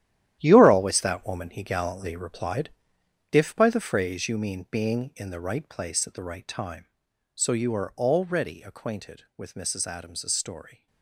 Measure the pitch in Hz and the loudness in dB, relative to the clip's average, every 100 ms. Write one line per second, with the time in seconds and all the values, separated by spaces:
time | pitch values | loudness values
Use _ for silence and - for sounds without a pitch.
0 | _ _ _ _ 151 220 185 95 95 - | _ _ _ _ 8 12 12 10 2 -2
1 | 98 90 - 90 85 - 98 92 87 92 | -2 -4 -6 -8 -8 -12 -4 -4 -4 -6
2 | 92 85 85 - 90 107 156 _ _ _ | -10 -8 -12 -8 -6 -6 -8 _ _ _
3 | _ _ _ 147 156 - 226 226 - 107 | _ _ _ 2 2 2 4 4 -2 -2
4 | 92 90 - 110 107 95 90 113 110 117 | -2 -4 -4 -4 -4 -8 -6 -2 -2 -2
5 | 131 - 101 87 90 127 - - 87 85 | -6 -10 -10 -8 -6 -6 -8 -10 -6 -6
6 | - - 87 87 - - 95 80 _ _ | -6 -8 -10 -10 -12 -10 -10 -10 _ _
7 | _ _ _ - - 120 120 110 92 - | _ _ _ -6 -2 -2 -2 -4 -6 -2
8 | 123 165 185 175 107 82 101 - 123 104 | 0 2 0 -4 -4 -10 -18 -12 -10 -10
9 | - 80 _ - 95 98 87 92 - 87 | -12 -20 _ -16 -14 -8 -8 -6 -8 -8
10 | 87 87 - - - 82 - - _ _ | -12 -12 -6 -6 -6 -12 -18 -20 _ _